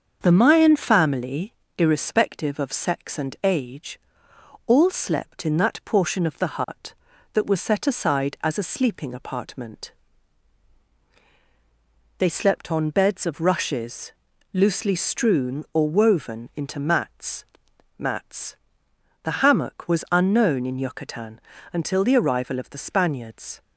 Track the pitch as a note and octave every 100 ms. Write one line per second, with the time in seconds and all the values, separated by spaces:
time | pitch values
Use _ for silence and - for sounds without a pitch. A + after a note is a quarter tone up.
0 | _ _ F3+ F3 B3+ D#4+ D#4+ D4+ - G#3
1 | D3+ C3+ B2+ C#3 G3 _ _ - E3 D3+
2 | - - - - D3+ C#3 C3+ - - E3+
3 | - - C3+ - F#3+ F3 B2 C#3 - -
4 | _ _ _ - - - - B3+ F4+ -
5 | - D#3 - - E3 D3+ G3+ - - G#3
6 | F3 - E3 - E3 - C3 - - _
7 | _ _ _ A3 G#3 F#3+ - G#3 - -
8 | F3 C#3 C#3 - D#3 D#3 F#3+ - B3 -
9 | C3+ B2 - B2+ G2 - A2+ - - _
10 | _ _ _ _ _ _ _ _ _ _
11 | _ _ _ _ _ _ _ _ _ _
12 | _ _ F3+ - G3 - - D#3+ D#3 E3+
13 | F#3+ F3+ F3 D#3 E3+ E3+ - C3 A#2 -
14 | - _ _ _ _ F#3 G3 - G3+ F3+
15 | - - A#3 E3 B2+ C#3 - E3 D3+ E3+
16 | A3+ F3 - A2+ A#2 - C#3 C#3+ D3 D#3+
17 | - _ - - _ _ _ _ _ _
18 | C#3 G#2+ _ - - - _ _ _ _
19 | _ _ - D3 C#4 A3+ B2 - - E3+
20 | - F3 F#3 A3 G#3 C3+ B2+ C3 C3 -
21 | C3 - A2+ A2 _ - - F3 - F#3+
22 | G3 C4 D#3 B2+ B2+ B2+ - - - G3
23 | F3 C3+ A2+ - - - _